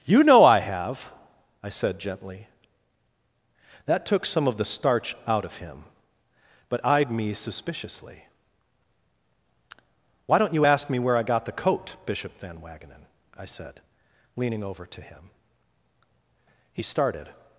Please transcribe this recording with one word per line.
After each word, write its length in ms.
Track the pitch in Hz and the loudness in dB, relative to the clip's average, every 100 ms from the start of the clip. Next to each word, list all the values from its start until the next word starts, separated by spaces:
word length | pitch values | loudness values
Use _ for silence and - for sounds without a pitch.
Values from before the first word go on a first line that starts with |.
"You 180 | - 220 | 4 6
know 200 | 311 254 | 8 10
I 160 | 147 107 | 10 8
have," 520 | 101 92 90 131 - - - _ _ _ | 2 -6 -6 -8 -14 -20 -20 _ _ _
I 60 | 104 | -12
said 300 | - 107 90 | -4 -4 -4
gently. 480 | 101 95 98 95 107 _ _ _ _ _ _ _ _ _ _ _ _ - | -8 -10 -12 -16 -20 _ _ _ _ _ _ _ _ _ _ _ _ -14
That 200 | - 185 | -2 -2
took 200 | - 202 | 2 0
some 220 | - 165 139 | 2 0 0
of 100 | 107 | 0
the 80 | |
starch 500 | 104 - 143 120 - - - | -4 -2 0 0 -2 -10 -2
out 180 | 110 | -2
of 120 | 87 - | -2 -12
him, 280 | 87 69 78 _ _ _ _ _ _ _ _ | -16 -16 -20 _ _ _ _ _ _ _ _
but 160 | 120 | -4
eyed 260 | 123 147 143 | 2 2 2
me 220 | 113 107 | -2 -4
suspiciously. 920 | 101 - - - 160 - - - - _ _ _ _ _ _ _ _ _ _ _ _ _ _ _ - _ _ _ _ | -4 -8 -8 -10 -10 -12 -14 -18 -20 _ _ _ _ _ _ _ _ _ _ _ _ _ _ _ -20 _ _ _ _
"Why 120 | - 170 | 0 2
don't 160 | 208 | 2
you 120 | 156 | 2
ask 260 | 147 143 - | 4 4 0
me 100 | 127 | -2
where 160 | 123 120 | 2 0
I 80 | |
got 220 | 113 117 - | 2 -2 -2
the 60 | |
coat, 440 | - 185 170 - - - | -2 -2 -2 -6 -12 -8
Bishop 340 | 101 98 - | -8 -8 -14
Van 220 | 92 82 | -16 -14
Wagenen?" 440 | 82 80 78 76 76 _ _ - | -16 -18 -20 -20 -20 _ _ -18
I 100 | 95 | -14
said, 360 | - 78 - _ _ _ _ _ - | -12 -14 -18 _ _ _ _ _ -6
leaning 280 | 123 110 | -4 -4
over 220 | 101 92 87 | -8 -10 -14
to 160 | - | -16
him. 280 | - 71 90 _ _ _ _ _ _ _ _ _ _ _ _ _ _ | -18 -20 -20 _ _ _ _ _ _ _ _ _ _ _ _ _ _
He 100 | - | -10
started. 480 | - - 135 80 76 - _ | -6 0 0 -2 -14 -20 _